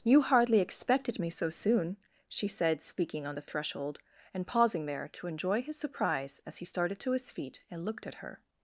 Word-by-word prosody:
"You 265 +6 +8
hardly 240 -4 +6
expected 240 +4 +1
me 170 -1 -1
so 165 -1 -1
soon?" 190 +1 +3 0.3
she 205 - -1
said 160 -5 +1
speaking 155 -5 -2
on 145 0 -5
the 145 - -7
threshold, 150 -1 -4 0.3
and 185 -1 -4
pausing 225 -10 +3
there 145 -1 -5
to 175 - -7
enjoy 185 +7 0
his 305 +3 -4
surprise 140 - 0
as - - -5
he 175 - -8
started 175 +2 0
to 255 - -1
his 255 0 +1
feet 130 - -8
and 170 0 -7
looked 220 +2 -5
at - - -8
her. - - -12
180 Hz, 200 wpm, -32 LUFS, 160-235 Hz, 0.3 s, You